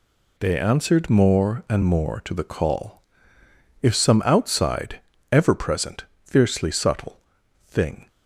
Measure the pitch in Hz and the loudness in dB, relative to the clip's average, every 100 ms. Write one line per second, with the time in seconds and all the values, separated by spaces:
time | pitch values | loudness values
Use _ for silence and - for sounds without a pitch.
0 | _ _ _ _ 95 80 95 139 - 165 | _ _ _ _ -2 0 0 0 2 0
1 | 165 104 98 95 98 113 - 104 92 85 | 2 4 6 4 2 -4 -4 0 2 0
2 | 73 53 - 87 - - 80 55 - _ | -2 -8 -8 -8 -8 -4 -2 -2 -8 _
3 | _ _ _ _ _ _ _ _ 123 - | _ _ _ _ _ _ _ _ 0 2
4 | - 110 117 185 - - 78 62 - - | 2 2 4 0 0 -4 -4 -4 -10 -16
5 | _ _ _ 143 - 98 - 76 - - | _ _ _ 2 2 -2 -4 -6 -6 -12
6 | - _ _ 139 120 - 82 - - 69 | -20 _ _ 2 2 -2 -6 -2 -2 -4
7 | - _ _ _ _ _ _ 107 80 - | -10 _ _ _ _ _ _ -4 -4 -6
8 | - _ | -20 _